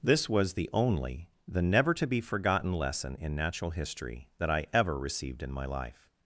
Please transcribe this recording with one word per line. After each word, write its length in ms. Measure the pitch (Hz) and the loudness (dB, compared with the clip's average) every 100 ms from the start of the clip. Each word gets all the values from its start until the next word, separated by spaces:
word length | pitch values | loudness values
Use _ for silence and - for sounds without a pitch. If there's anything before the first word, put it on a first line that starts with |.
This 240 | - 156 - | 4 2 4
was 260 | 107 98 | 2 2
the 140 | 95 85 | 0 0
only, 560 | 107 123 85 64 64 85 _ - | 2 4 2 -2 -6 -14 _ -4
the 140 | 90 | 2
never 320 | 87 104 143 | 4 4 4
to 140 | 165 143 | 0 0
be 140 | 123 | -2
forgotten 520 | - 101 95 95 95 | -2 0 2 2 0
lesson 420 | 87 69 - 67 67 | 0 -2 -4 -6 -6
in 160 | 78 | -4
natural 340 | 73 80 - 85 | -2 -2 -2 -4
history 600 | 80 76 - 62 58 - _ | -4 -6 -6 -8 -10 -16 _
that 100 | 80 | 0
I 160 | 78 - | 0 2
ever 240 | 117 95 69 | 2 2 0
received 460 | 69 - 67 64 | -4 -4 -8 -6
in 80 | 65 | -6
my 140 | 67 | -6
life. 460 | 67 67 62 - _ _ | -4 -6 -6 -12 _ _